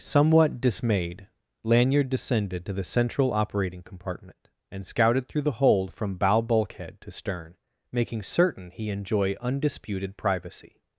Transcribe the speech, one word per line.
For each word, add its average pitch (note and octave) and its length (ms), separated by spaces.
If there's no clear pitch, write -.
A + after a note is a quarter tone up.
Somewhat D3+ 560
dismayed, F#2+ 680
Lanyard B2+ 460
descended G#2 560
to G2+ 80
the F#2 100
central A#2+ 500
operating F#2+ 500
compartment - 680
and F#2+ 140
scouted A#2+ 420
through D3+ 140
the C3+ 180
hold G2+ 340
from G2+ 220
bow G2+ 240
bulkhead A2 600
to G2+ 100
stern, F2 460
making A#2+ 300
certain D3 500
he G#2+ 180
enjoy G2+ 520
undisputed A#2+ 720
privacy. - 680